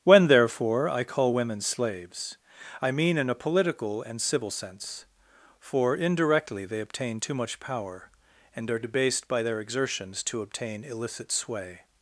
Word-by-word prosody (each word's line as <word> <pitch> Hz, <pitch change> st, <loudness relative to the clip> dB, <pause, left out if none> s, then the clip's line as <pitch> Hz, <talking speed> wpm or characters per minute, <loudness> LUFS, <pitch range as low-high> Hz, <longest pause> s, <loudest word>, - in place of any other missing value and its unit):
When, 190 Hz, -1 st, +11 dB
therefore, 120 Hz, +2 st, +5 dB
I 125 Hz, -, 0 dB
call 125 Hz, -1 st, +1 dB
women 115 Hz, -4 st, -1 dB
slaves, 100 Hz, -4 st, -3 dB, 0.4 s
I 130 Hz, 0 st, +2 dB
mean 160 Hz, +3 st, +2 dB
in 135 Hz, -3 st, +1 dB
a 120 Hz, -, +1 dB
political 155 Hz, -, 0 dB
and 115 Hz, 0 st, -8 dB
civil 115 Hz, -10 st, 0 dB
sense; 100 Hz, -1 st, -8 dB, 0.5 s
for, 125 Hz, -2 st, +1 dB
indirectly 155 Hz, -, +1 dB
they 110 Hz, +3 st, -5 dB
obtain 110 Hz, +1 st, -5 dB
too 145 Hz, -, -3 dB
much 120 Hz, -3 st, -4 dB
power, 100 Hz, -8 st, -8 dB, 0.4 s
and 115 Hz, +1 st, -7 dB
are 115 Hz, -, +1 dB
debased 125 Hz, +2 st, 0 dB
by 120 Hz, -2 st, 0 dB
their 115 Hz, -1 st, -2 dB
exertions 110 Hz, -4 st, -3 dB
to 115 Hz, -3 st, -2 dB
obtain 105 Hz, +1 st, -7 dB
illicit 115 Hz, 0 st, -8 dB
sway. 90 Hz, -1 st, -3 dB
120 Hz, 155 wpm, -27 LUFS, 110-135 Hz, 0.5 s, When